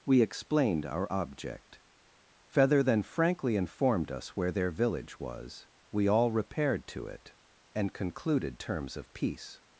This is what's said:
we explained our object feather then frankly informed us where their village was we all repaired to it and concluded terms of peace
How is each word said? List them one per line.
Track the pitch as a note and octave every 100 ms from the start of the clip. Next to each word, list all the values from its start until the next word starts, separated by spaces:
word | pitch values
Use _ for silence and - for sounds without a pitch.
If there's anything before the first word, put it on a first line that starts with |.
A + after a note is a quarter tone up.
we | - C3
explained | A2 - - D3+ B2+ D#2+
our | C#2+ D#2 F#2+
object | G2 D2+ C#2 C2 G#1+ _ - _ _ _ _ _ _ _
feather | C#3+ C3+ C#3+
then | C3 A2
frankly | G2 - E3 F3+ C3
informed | G#2+ F2+ - C3+ G2+ D#2+
us | C2 -
where | - F2+
their | F2+ F2+
village | E2 A#2 D2+ - -
was | B1+ A#1 B1 - - _ _
we | G#2 G2+
all | G#2+ A#2+
repaired | A2 G#2 - D3 F#2+ -
to | - G#1+
it | G1+ - _ _ _ _
and | A2 G2
concluded | - F#2 - D#3+ C#3+ D2 B1
terms | - F2 C#2 C#2+
of | C#2
peace | - A#2 D2 - - _